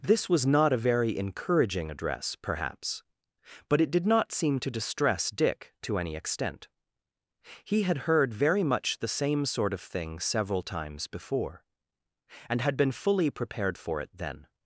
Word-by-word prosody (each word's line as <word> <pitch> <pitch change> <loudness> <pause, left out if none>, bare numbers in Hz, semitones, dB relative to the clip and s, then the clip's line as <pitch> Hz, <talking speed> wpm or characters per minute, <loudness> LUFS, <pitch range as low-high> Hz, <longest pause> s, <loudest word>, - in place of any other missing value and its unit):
This 215 +2 +4
was 165 -8 +3
not 145 +1 +6
a - - +3
very 120 -1 +2
encouraging 95 - 0
address, 75 - -4
perhaps, - - -4 0.7
but 150 - +5
it 160 - +3
did 175 +1 +2
not 225 +1 +4
seem 145 -5 +1
to 135 - -3
distress 115 -2 +1
Dick - - -1
to - - -1
any 85 -3 -4
extent; 80 - -4 0.9
he 210 +1 +1
had 180 -6 +1
heard 140 -4 +3
very 155 - +3
much 130 -7 +1
the 115 - -4
same 145 +5 +1
sort 105 -5 0
of 95 - -5
thing 80 -4 -7
several 100 -1 0
times 75 -2 -6
before, - - -5 0.9
and 120 +1 0
had 140 +1 +1
been 140 -2 +4
fully 180 - +2
prepared 100 -8 -3
for 80 -2 -4
it - - -9
then. - - -8
125 Hz, 165 wpm, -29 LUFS, 95-155 Hz, 0.9 s, not